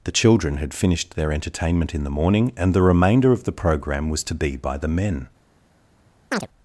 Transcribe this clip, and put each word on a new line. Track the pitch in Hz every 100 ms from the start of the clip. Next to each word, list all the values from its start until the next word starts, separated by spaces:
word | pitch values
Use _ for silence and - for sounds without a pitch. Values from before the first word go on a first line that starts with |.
The | -
children | - 117 110 76 71
had | 71
finished | - 95 85 -
their | - 76
entertainment | 76 - - 85 85 78
in | 82
the | 71
morning, | 73 82 104 123 -
and | 92
the | 92
remainder | 90 90 92 123 131
of | 123
the | -
program | - 90 73 69 71 78
was | 78
to | -
be | 82 76
by | 65 67 69
the | 78
men. | 82 104 71 64 _ _ _ _ _ _ _ _ _ _ 233 - _